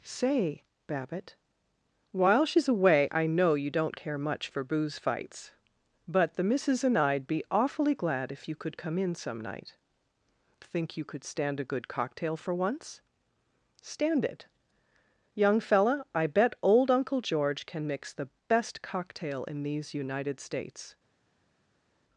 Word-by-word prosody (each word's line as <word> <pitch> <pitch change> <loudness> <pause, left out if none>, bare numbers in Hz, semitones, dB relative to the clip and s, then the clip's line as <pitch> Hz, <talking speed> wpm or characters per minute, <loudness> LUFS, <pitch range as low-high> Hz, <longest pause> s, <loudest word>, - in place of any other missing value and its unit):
"Say, 250 - -1 0.2
Babbitt, 150 +6 -7 0.8
while 195 +10 +6
she's 315 -2 +3
away 185 - +6
I 160 0 +1
know 165 0 +4
you 145 0 -1
don't 160 +1 -1
care 150 -2 -6
much 150 +1 -3
for 140 - -5
booze 155 +2 -2
fights, - - -5 0.6
but 170 -2 +2
the 180 - -1
Missus 265 +3 +1
and 245 -3 +4
I'd 140 -4 +2
be 160 0 -1
awfully 285 +6 +2
glad 135 -6 -2
if 140 - -11
you 155 - -5
could 160 +1 -8
come 160 0 -5
in 180 -3 -1
some 115 -7 -7
night. 115 - -10 0.9
Think 165 -2 -5
you 155 - -5
could 145 -2 -11
stand 145 -2 -3
a 140 - -3
good 125 -2 -5
cocktail 155 +6 -3
for 180 +3 -4
once?" 190 - -3 0.8
"Stand 305 - 0
it? - - -5 0.9
Young 205 0 +5
fella, 225 +6 +3
I 160 -1 +2
bet 215 +10 +4
old 250 +7 +7
Uncle 260 +1 +2
George 145 - -1
can 155 -3 -6
mix 140 -2 -5
the 145 -3 -8 0.2
best 230 0 +1
cocktail 175 -7 -6
in 145 -1 -7
these 150 +1 -5
United 140 0 -4
States!" - - -9
165 Hz, 150 wpm, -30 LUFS, 145-215 Hz, 0.9 s, old